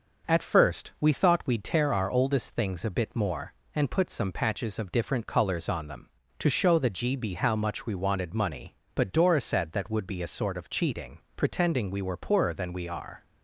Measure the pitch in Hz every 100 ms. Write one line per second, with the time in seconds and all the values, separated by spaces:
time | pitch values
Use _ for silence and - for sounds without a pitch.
0 | _ _ - 165 - 202 113 - - _
1 | 151 143 185 170 - 117 - 160 147 101
2 | 95 127 135 135 - - 101 90 110 92
3 | 113 117 101 76 73 _ _ - 143 -
4 | - - 98 - 117 104 113 - 98 120
5 | - 131 - 127 101 87 - 87 76 64
6 | - _ _ _ 151 - 180 170 131 98
7 | 123 135 110 87 127 110 107 - - 95
8 | 98 95 87 107 98 76 - _ _ -
9 | 110 160 180 156 - 104 82 101 95 110
10 | 95 92 85 - 104 90 - - 160 -
11 | 71 - _ - 147 - 175 139 101 98
12 | 92 90 - 202 101 82 90 90 87 87
13 | - - _ _